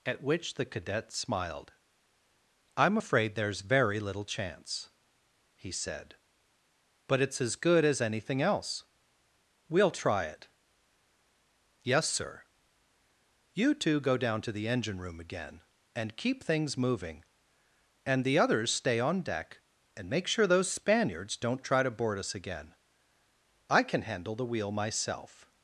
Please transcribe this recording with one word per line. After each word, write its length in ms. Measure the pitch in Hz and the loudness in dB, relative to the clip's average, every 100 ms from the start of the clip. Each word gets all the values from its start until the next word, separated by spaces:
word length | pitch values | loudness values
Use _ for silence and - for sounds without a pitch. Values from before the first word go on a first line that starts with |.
At 200 | - 120 | -4 -4
which 320 | 131 170 - | -2 -2 -2
the 100 | - | -6
cadet 460 | 127 110 90 104 - | -4 -4 -4 -4 -4
smiled. 600 | - - 101 87 71 - _ _ _ _ _ _ _ _ _ _ | -8 -2 -2 -2 -6 -12 _ _ _ _ _ _ _ _ _ _
"I'm 220 | - 156 214 | 2 4 4
afraid 400 | - 127 110 101 | 2 2 2 0
there's 240 | 107 95 | -2 -2
very 400 | 98 135 113 104 | 2 4 4 2
little 240 | 101 98 | -4 -6
chance," 680 | 104 - 92 69 - - - _ _ _ _ _ _ _ | -6 -6 -6 -8 -10 -12 -12 _ _ _ _ _ _ _
he 140 | 98 | -10
said. 440 | - - 76 - - _ _ _ _ _ _ _ _ - | -6 -6 -8 -12 -20 _ _ _ _ _ _ _ _ -2
"But 140 | 131 | 0
it's 220 | 135 - | 2 0
as 140 | 120 - | -4 0
good 280 | 170 175 | 4 6
as 160 | 151 131 | 6 4
anything 420 | 113 110 - 135 | 0 -2 -2 0
else. 420 | 170 170 - - - _ _ _ _ _ _ _ _ | 2 0 -4 -10 -12 _ _ _ _ _ _ _ _
We'll 240 | 170 190 | 4 4
try 320 | - 143 101 | 4 2 2
it." 240 | 80 - - _ _ _ _ _ _ _ _ _ _ _ _ _ | -2 -8 -20 _ _ _ _ _ _ _ _ _ _ _ _ _
"Yes, 240 | 117 135 160 | 2 2 2
sir." 360 | - 73 73 - _ _ _ _ _ _ _ _ _ _ | -4 -6 -10 -20 _ _ _ _ _ _ _ _ _ _
"You 220 | 175 262 | 0 2
two 260 | 294 165 151 | 2 2 2
go 160 | 135 127 | 2 2
down 240 | 120 110 | 2 0
to 120 | 117 | -4
the 160 | 104 110 | -4 0
engine 300 | 123 107 92 | 0 -2 -6
room 200 | 90 82 | -8 -10
again, 440 | 85 92 73 78 _ _ _ | -12 -10 -12 -16 _ _ _
and 220 | - 110 - | -8 -8 -4
keep 300 | 240 262 - | -4 -4 -2
things 320 | 156 151 127 | 0 0 0
moving. 480 | 127 117 87 78 - _ _ _ _ _ _ _ - | 0 0 -4 -12 -20 _ _ _ _ _ _ _ 0
And 180 | 131 | 0
the 140 | 127 143 | 4 4
others 340 | 254 135 117 | 4 2 0
stay 280 | - 135 117 | -2 0 2
on 180 | 127 190 | 0 -2
deck 400 | 147 80 - - _ _ _ - | -2 -6 -6 -18 _ _ _ -14
and 100 | 90 | -4
make 200 | 147 185 | -4 -2
sure 200 | - 202 | 0 4
those 240 | 180 185 | 4 2
Spaniards 640 | - - 226 180 82 101 - | -2 2 2 2 -2 -8 -4
don't 260 | 120 131 | -2 -4
try 200 | - 131 | 2 2
to 80 | 131 | 2
board 260 | 110 117 98 | 0 -2 -2
us 160 | 92 | -6
again. 400 | 101 98 82 78 _ _ _ _ _ _ _ _ _ _ | -8 -8 -10 -12 _ _ _ _ _ _ _ _ _ _
I 160 | 160 | 2
can 200 | 254 110 | 2 -4
handle 320 | 101 95 87 110 | -4 -8 -6 -6
the 120 | 123 | -2
wheel 240 | 117 101 | -2 -2
myself." 800 | 104 107 - - 90 - - - _ | -2 -2 -4 -4 -6 -10 -20 -20 _